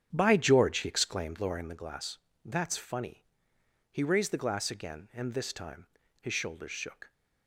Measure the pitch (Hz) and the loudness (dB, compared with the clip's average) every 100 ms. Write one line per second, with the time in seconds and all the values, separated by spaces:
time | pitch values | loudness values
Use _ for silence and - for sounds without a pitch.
0 | _ 156 202 208 135 131 92 - 92 - | _ 2 6 6 8 8 8 2 -4 -2
1 | - 98 80 82 98 85 82 82 82 73 | -2 -2 -6 -4 -2 -2 -6 -10 -10 -8
2 | - - _ _ - 160 170 - - 123 | -10 -12 _ _ -6 -4 -4 -6 -4 -6
3 | 110 - _ _ _ _ _ _ _ - | -6 -12 _ _ _ _ _ _ _ -4
4 | 143 190 196 147 120 101 - 101 87 78 | 2 2 0 -2 -2 -2 -4 -6 -10 -12
5 | 98 117 123 123 - - 82 76 95 _ | -12 -6 -4 -4 -6 -8 -10 -14 -20 _
6 | _ _ - - 90 78 76 - - - | _ _ -6 -4 -6 -8 -10 -8 -10 -12
7 | - _ _ _ | -20 _ _ _